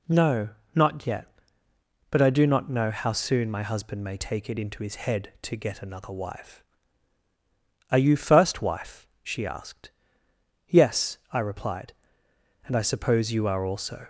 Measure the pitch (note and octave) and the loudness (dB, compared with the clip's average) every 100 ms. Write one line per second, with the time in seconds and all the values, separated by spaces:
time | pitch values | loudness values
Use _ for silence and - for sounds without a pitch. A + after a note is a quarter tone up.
0 | - E3 D#3+ A#2+ G#2 - _ E3 D3+ D3 | 2 4 4 2 -2 -10 _ 2 2 2
1 | - G#2 - _ _ _ _ _ _ _ | -6 -6 -8 _ _ _ _ _ _ _
2 | _ C#3+ C3+ C3 D3 C3+ - B2 A2 G#2+ | _ 4 4 6 4 4 0 -2 -2 -2
3 | A#2+ G#2+ - B2+ A2+ G#2 G2+ G#2+ - G2+ | -2 -2 0 0 0 -4 -4 -6 -6 -8
4 | G2+ G2 - A2 - A2 G#2 - G#2 - | -8 -8 -6 -6 -4 -6 -6 -8 -10 -6
5 | - G#2+ G2 _ - A2 G#2+ - G2 F#2+ | -4 -4 -6 _ -10 -8 -8 -8 -12 -12
6 | - F#2+ F2+ - - - _ _ _ _ | -10 -8 -8 -10 -18 -20 _ _ _ _
7 | _ _ _ _ _ _ _ _ _ C3 | _ _ _ _ _ _ _ _ _ 4
8 | C#3 D3 - D#3 F3 - G2 E2 - - | 4 2 6 6 6 -2 -4 -4 -10 -20
9 | _ _ - - G2 - - - - _ | _ _ -10 -6 -6 -8 -14 -20 -20 _
10 | _ _ _ _ _ _ _ E3+ B2+ - | _ _ _ _ _ _ _ 6 6 2
11 | - - _ C3 G#2+ G2+ A2 F#2 - _ | -6 -10 _ -4 -4 -6 -6 -8 -12 _
12 | _ _ _ _ _ _ - A#2+ G#2 - | _ _ _ _ _ _ -4 -2 -2 -4
13 | - A2+ A2+ A2+ G#2+ F#2+ F#2+ G2 - - | 0 0 2 -2 -2 -2 -4 -6 -8 -10